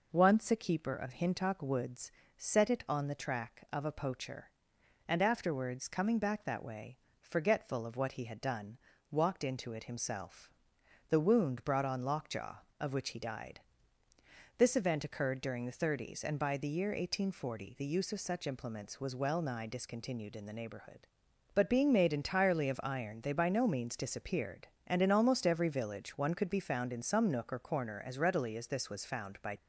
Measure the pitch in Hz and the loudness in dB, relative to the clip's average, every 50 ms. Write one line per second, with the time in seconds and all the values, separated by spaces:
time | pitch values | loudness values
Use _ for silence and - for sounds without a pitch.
0 | _ _ - 165 185 190 208 220 - - 226 - - - 170 156 - 139 127 - | _ _ 4 8 8 8 8 6 4 2 0 0 2 0 0 0 0 -4 -4 -4
1 | - 127 - - 170 180 180 - 185 190 190 - 151 135 135 123 127 127 123 - | -4 -8 -4 -2 0 0 0 0 0 -2 -2 -2 -2 -2 0 -2 -2 -4 -8 -12
2 | - - _ - - _ _ _ - - - 214 208 208 247 - - - 147 147 | -14 -16 _ -20 -20 _ _ _ -8 2 4 4 4 4 2 -2 -2 -2 -2 -2
3 | 143 143 143 - - - 135 120 117 - _ - - _ - 147 139 151 147 - | 0 -2 -4 -4 -4 -2 -2 -2 -2 -4 _ -20 -12 _ -6 -4 -4 -4 -4 -2
4 | - 135 127 - - - - - - - _ _ _ _ _ _ _ _ _ _ | -4 -4 -4 -4 -10 -12 -12 -14 -14 -18 _ _ _ _ _ _ _ _ _ _
5 | _ - 160 170 190 220 233 - - 180 147 131 127 127 127 131 - - - - | _ -2 2 2 4 2 2 2 0 -2 0 0 -2 -4 -4 -6 -8 -6 -2 0
6 | 190 214 233 220 202 202 214 - - - 120 - - - 110 107 110 117 127 _ | 0 2 2 2 2 0 -2 -2 -4 -4 -4 -4 -6 -10 -10 -10 -12 -14 -16 _
7 | _ _ _ _ _ - - 170 151 196 214 - - - 135 120 113 117 113 123 | _ _ _ _ _ -4 -4 0 4 4 2 2 2 -4 -4 -4 -4 -4 -2 -2
8 | 135 131 - - 123 110 113 98 - 135 123 110 101 101 117 - _ - _ _ | -2 -2 -2 -6 -8 -8 -8 -4 -2 -2 -2 -2 -6 -10 -14 -18 _ -20 _ _
9 | _ _ 147 147 160 185 185 - - 135 131 123 - 123 113 110 - - 120 113 | _ _ 0 2 2 2 0 -2 -4 -4 -4 -4 -6 -8 -8 -8 -8 -8 -8 -6
10 | - - 113 98 90 92 - - - - _ _ _ _ _ _ _ _ - _ | -4 -4 -4 -6 -6 -10 -14 -20 -20 -20 _ _ _ _ _ _ _ _ -20 _
11 | _ _ 160 156 151 185 233 240 185 139 127 117 - - 139 135 139 135 131 127 | _ _ 2 4 6 6 6 6 4 2 0 -2 -2 0 0 2 2 0 -2 -2
12 | 123 135 147 156 - - - 113 117 - - - - _ _ _ 139 143 131 135 | 0 -2 -2 -2 -2 -6 -6 -6 -6 -6 -12 -16 -18 _ _ _ -4 -2 -2 -2
13 | - - - 117 - 113 110 110 - - - - _ _ _ _ _ _ _ _ | -4 -4 -8 -6 -6 -6 -6 -6 -10 -12 -14 -18 _ _ _ _ _ _ _ _
14 | _ _ _ _ _ - - - - - _ - 233 247 - 269 180 180 160 147 | _ _ _ _ _ -20 -20 -20 -20 -20 _ 4 6 6 6 2 2 2 0 0
15 | 135 147 - - 147 131 131 131 - 135 127 120 120 123 - - 170 160 147 127 | -2 -6 -4 -2 0 0 0 -2 -4 -4 -4 -2 -4 -6 -4 -2 0 0 0 -2
16 | 113 - - - - 143 151 139 151 143 143 139 143 143 147 170 196 208 202 - | -4 -8 -10 -8 -4 -4 -2 -2 0 -2 -2 -2 -2 -2 -2 -2 -2 -2 -2 -2
17 | 180 - - - 196 196 180 - - 123 117 104 98 92 120 - 139 143 156 185 | -2 -2 -2 0 0 -2 -2 -4 -6 -6 -4 -6 -10 -12 -8 -6 -4 0 0 0
18 | 185 - 208 196 - - 175 170 - 151 131 - - 120 110 107 104 - - - | 0 -2 -4 -6 -4 -4 -4 -4 -2 -6 -4 -4 -6 -6 -6 -8 -8 -10 -8 -6
19 | 135 135 127 127 139 135 156 175 165 143 120 113 113 110 127 120 - - - 117 | -6 -6 -2 -2 0 0 0 0 0 -2 -2 -4 -6 -6 -6 -8 -8 -8 -10 -10
20 | 110 - 127 117 107 104 - 110 101 104 107 117 117 110 110 104 - - - - | -6 -6 -6 -6 -6 -8 -10 -10 -10 -8 -8 -8 -8 -8 -10 -14 -16 -18 -20 -20
21 | - _ _ _ _ _ _ _ _ _ _ 202 202 - 240 254 285 294 262 202 | -20 _ _ _ _ _ _ _ _ _ _ 4 4 6 4 4 6 6 8 8
22 | 175 160 151 147 143 - - 185 196 190 175 160 147 135 131 - - 135 135 131 | 6 6 4 0 -2 0 2 4 6 6 4 4 2 0 0 -2 -4 -4 -4 -4
23 | 117 104 110 113 113 143 143 156 170 180 185 226 262 233 156 123 117 120 - - | -4 -6 -8 -4 -4 -2 2 2 2 4 4 4 4 4 2 2 0 -2 -4 -4
24 | 143 - - 120 - - 190 160 110 92 90 - - - _ _ _ - 175 180 | -4 -4 -6 -8 -4 -2 0 0 0 -2 -8 -14 -18 -20 _ _ _ -2 2 4
25 | 185 190 202 214 226 254 262 - - 175 165 156 170 165 139 139 117 104 101 98 | 6 6 6 6 6 6 4 4 4 2 4 4 2 0 0 -2 -2 -2 -6 -8
26 | - - - - 139 151 170 - 202 175 - 196 - - 139 123 123 127 123 117 | -10 -10 -4 -2 0 0 2 0 0 0 0 -4 -2 -2 -2 -2 -2 -2 -4 -6
27 | 120 - - 220 233 202 139 117 110 - 127 120 - - 165 139 123 110 104 101 | -4 0 2 2 4 4 2 0 -2 -4 -6 -8 -4 -2 -2 -2 -2 -4 -6 -8
28 | - 127 127 135 156 180 180 165 127 113 110 113 120 - 143 123 - - 104 98 | -8 -8 -2 0 0 2 2 2 -2 -2 -4 -6 -4 -4 -4 -4 -4 -6 -8 -10
29 | - - 135 117 104 98 101 - - 107 104 - _ | -6 -6 -6 -6 -6 -8 -12 -8 -8 -8 -8 -6 _